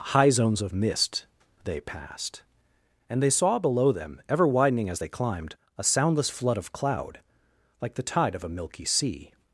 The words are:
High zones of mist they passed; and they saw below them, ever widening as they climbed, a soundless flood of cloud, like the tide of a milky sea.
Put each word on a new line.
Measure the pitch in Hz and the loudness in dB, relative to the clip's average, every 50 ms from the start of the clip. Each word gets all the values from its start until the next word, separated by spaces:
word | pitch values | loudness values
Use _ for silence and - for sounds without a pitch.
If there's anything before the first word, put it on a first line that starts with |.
| - | -6
High | - - 139 139 143 | 4 4 6 6 8
zones | 127 120 117 113 107 101 107 | 6 6 4 2 2 0 -2
of | 95 90 | -2 -2
mist | 95 107 107 82 - - - - - - _ _ _ _ _ _ _ - | 0 0 0 2 0 -2 -2 -4 -10 -12 _ _ _ _ _ _ _ -6
they | 98 85 73 | -6 -6 -6
passed; | - - - 80 73 - - - - - - - _ _ _ _ _ _ _ _ _ _ _ _ _ | -6 -8 -12 -12 -12 -14 -10 -10 -10 -10 -10 -14 _ _ _ _ _ _ _ _ _ _ _ _ _
and | _ 113 127 | _ -2 2
they | 139 139 | 2 2
saw | - - 180 185 233 240 | 4 4 2 2 2 2
below | 180 143 123 120 131 139 | 0 0 2 4 4 4
them, | 117 85 78 76 69 - - | 2 2 -6 -10 -12 -16 -4
ever | - 135 160 180 | -2 2 4 4
widening | 147 123 127 139 139 127 117 107 92 | 4 6 4 4 4 4 0 -2 -2
as | 87 | -4
they | - 82 82 | -4 -6 -8
climbed, | - - 123 120 98 85 80 80 - _ _ _ _ | -4 -4 -2 -2 -2 -4 -8 -10 -12 _ _ _ _
a | - 101 | -4 -2
soundless | - - 143 139 165 160 147 139 - | 0 2 2 2 2 2 2 0 -2
flood | - - 123 123 117 | -4 -2 -2 0 0
of | 101 85 - | 0 -4 -8
cloud, | - - - 139 127 80 - - - - _ _ _ _ _ _ _ _ _ _ _ _ | -8 -4 -2 -2 -2 -2 -6 -10 -14 -18 _ _ _ _ _ _ _ _ _ _ _ _
like | - 117 - | -8 -6 -6
the | - 123 - | -6 -8 -2
tide | - 175 160 113 90 | 0 0 0 0 -2
of | 90 87 | -6 -8
a | 80 | -8
milky | 85 90 85 80 - - - | -6 -8 -8 -10 -10 -10 -6
sea. | - - - 151 127 82 67 - - _ _ _ _ | -2 -2 0 -2 -2 -6 -8 -14 -20 _ _ _ _